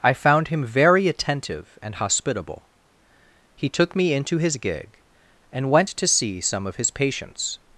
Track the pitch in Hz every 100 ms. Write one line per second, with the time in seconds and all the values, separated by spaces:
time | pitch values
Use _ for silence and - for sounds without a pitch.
0 | 123 131 147 151 156 160 123 123 160 185
1 | 190 - - 143 - 78 - - 107 107
2 | 101 - - 107 80 - _ _ _ _
3 | _ _ _ _ _ - 139 - 175 190
4 | 180 139 143 165 170 135 101 78 - _
5 | _ _ _ _ _ 127 135 151 196 -
6 | 185 - 113 90 - 101 98 - 120 -
7 | 139 - - - - - _